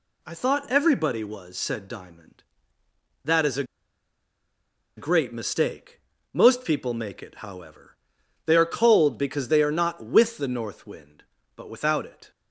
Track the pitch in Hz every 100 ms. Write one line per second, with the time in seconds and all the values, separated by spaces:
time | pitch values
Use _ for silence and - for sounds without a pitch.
0 | _ _ - 165 262 277 - 269 311 208
1 | 151 113 104 104 90 92 - 117 98 104
2 | 90 82 80 _ _ _ _ _ _ _
3 | _ _ 139 165 151 123 131 _ _ _
4 | _ _ _ _ _ _ _ _ _ -
5 | 143 175 123 117 107 - 139 78 - _
6 | _ _ _ 143 226 247 - 143 127 117
7 | 110 95 85 - 104 92 80 76 71 _
8 | _ _ _ _ - 165 165 - 233 208
9 | 147 110 139 147 123 151 147 160 170 -
10 | 110 165 233 - 131 123 110 - - 87
11 | 73 73 _ _ _ - 95 110 151 151
12 | 95 - - _ _